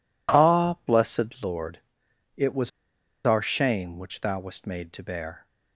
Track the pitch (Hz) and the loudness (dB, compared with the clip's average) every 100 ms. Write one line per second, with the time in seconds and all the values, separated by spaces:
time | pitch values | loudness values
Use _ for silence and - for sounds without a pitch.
0 | _ _ - 147 160 170 175 170 - 113 | _ _ 4 6 6 4 0 -4 2 2
1 | 117 - 113 - 101 85 80 85 _ _ | 4 0 -2 -4 -6 -6 -8 -12 _ _
2 | _ _ _ - 135 131 123 _ _ _ | _ _ _ -4 -2 -2 -4 _ _ _
3 | _ _ 123 110 - - 135 107 87 85 | _ _ 2 2 0 -2 0 0 -6 -12
4 | 92 - 104 98 95 - - 90 85 - | -12 -6 -4 -4 -6 -10 -8 -8 -10 -12
5 | 92 87 80 - _ _ _ | -10 -8 -8 -12 _ _ _